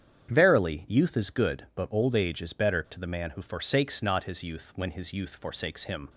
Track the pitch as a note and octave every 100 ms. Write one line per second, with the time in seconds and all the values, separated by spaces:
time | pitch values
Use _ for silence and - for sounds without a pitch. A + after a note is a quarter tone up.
0 | _ _ - A#2+ F#3 C3+ F2 D#2 - A2+
1 | F3 B2 G2+ - F#2+ C#2 - - F2+ G#2+
2 | B2+ A#2 F2+ E2 E2+ - G#2 F2 D#2 -
3 | F2+ F2 E2+ F#2+ - F2 - C#3 C#3 -
4 | G#2 F#2 - F2+ F2 D#2+ - - F#2 F#2
5 | F2 G2 F2+ - E2 - E2 - - E2+
6 | C#2+